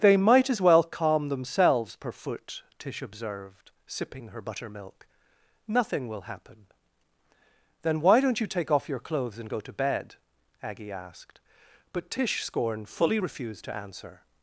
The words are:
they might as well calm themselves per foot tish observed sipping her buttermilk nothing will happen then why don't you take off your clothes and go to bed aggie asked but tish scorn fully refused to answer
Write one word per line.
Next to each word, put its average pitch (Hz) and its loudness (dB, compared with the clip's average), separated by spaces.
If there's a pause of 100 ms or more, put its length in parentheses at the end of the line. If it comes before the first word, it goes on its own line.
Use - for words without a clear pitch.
they 196 8
might 240 6
as 226 -2
well 170 8
calm 156 0
themselves 131 2
per - -8
foot - -10 (160)
tish - -10
observed 98 -10 (160)
sipping - -10
her 113 -10
buttermilk 104 -12 (640)
nothing 208 -2
will 107 -6
happen 104 -14 (1160)
then 160 0
why 196 8
don't 262 0
you 214 -2
take - -2
off 143 2
your 135 -4
clothes 123 -4
and 113 -10
go 113 -4
to - -12
bed 120 -2 (480)
aggie 107 -8
asked 90 -12 (540)
but - -6
tish - -4
scorn 113 -4
fully 202 0
refused 131 -6
to 113 -8
answer 98 -12 (220)